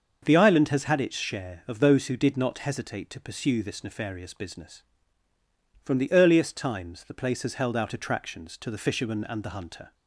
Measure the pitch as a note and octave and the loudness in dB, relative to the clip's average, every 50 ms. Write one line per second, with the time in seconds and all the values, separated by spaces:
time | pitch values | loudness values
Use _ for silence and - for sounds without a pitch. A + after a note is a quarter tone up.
0 | _ _ _ _ _ - D3 E3 G3+ A3 F3+ D3+ D3+ - C#3+ C#3 - - D#3 C#3 | _ _ _ _ _ 4 6 8 8 8 8 6 4 4 2 -2 0 0 0 0
1 | B2 - - - - - - G2+ F#2 F2+ F2+ E2 _ - A#2 G#2 C#3+ C#3+ C#3+ C3+ | -2 -6 -6 -8 -8 -6 -8 -8 -10 -10 -14 -14 _ -12 -2 2 6 6 6 6
2 | - - B2+ A2+ - C#3 C3+ B2+ B2+ B2+ - - - C#3+ C#3 - A2 - - G2+ | 4 -2 -2 0 0 0 2 2 -2 -2 -4 -6 -6 -6 -6 -6 -8 -8 -10 -10
3 | F2 _ - - _ - G#2+ - - C#3+ B2 A2+ G2 G#2 - - - G2+ - - | -10 _ -16 -16 _ -14 -12 -4 -2 0 0 0 -2 -6 -10 -10 -12 -12 -10 -8
4 | A2+ G2 F#2+ F2+ F2+ F2+ - _ G2+ F2+ - E2+ D#2 - - - _ _ _ _ | -8 -8 -8 -10 -12 -16 -12 _ -12 -12 -12 -16 -18 -18 -20 -20 _ _ _ _
5 | _ _ _ _ _ _ _ _ _ _ _ _ _ _ _ _ _ - C#3 B2+ | _ _ _ _ _ _ _ _ _ _ _ _ _ _ _ _ _ -2 0 0
6 | C3+ - - F3+ F#3 F3 E3 E3 D3 - - - - C#3 A2 F#2+ F2+ E2+ E2+ - | 2 4 6 8 8 8 8 6 4 2 -6 -6 -6 -4 -4 -6 -8 -10 -14 -16
7 | - _ - - - B2+ B2 - - A#2+ - - C3+ A#2+ A#2 A#2 A2 - - A2 | -16 _ -12 -6 -2 -2 -2 -2 -4 -8 -4 -2 -4 -2 0 -2 -4 -4 -6 -10
8 | - - B2 - - - - F#2+ E2 D#2+ - - - B2 A2 G#2 - - A2+ - | -4 -4 -4 -4 -4 -10 -14 -12 -14 -16 -16 -10 -8 -8 -8 -2 -2 -2 -2 -2
9 | B2+ A2 A2 G#2+ G#2 - A#2 G#2+ G2+ G2+ F2 G2+ F2+ D#2+ - - - - _ _ | -4 -4 -4 -4 -4 -6 -8 -8 -8 -8 -10 -10 -12 -12 -16 -18 -20 -20 _ _
10 | _ | _